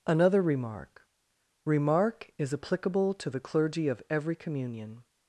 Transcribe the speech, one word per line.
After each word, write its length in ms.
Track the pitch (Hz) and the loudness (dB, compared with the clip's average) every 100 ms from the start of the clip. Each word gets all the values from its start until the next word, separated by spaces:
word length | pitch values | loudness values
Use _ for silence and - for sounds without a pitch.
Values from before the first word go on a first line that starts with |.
| - | 2
Another 340 | 160 180 196 | 4 6 4
remark 680 | 175 139 120 104 - - _ _ _ _ _ _ | 2 0 -2 -8 -14 -20 _ _ _ _ _ _
remark 680 | - 151 147 160 220 - - - | 0 2 4 4 2 -2 -18 -6
is 160 | 139 | -4
applicable 600 | 143 - 180 196 190 190 | -4 -2 -2 0 0 0
to 140 | 196 151 | -2 -6
the 120 | 131 | -6
clergy 480 | - 160 156 160 151 | -2 0 0 0 -2
of 120 | 117 - | -2 -2
every 260 | 156 151 | -2 -2
communion. 680 | 165 - 147 127 113 107 117 - _ | -4 -4 -4 -6 -8 -12 -14 -20 _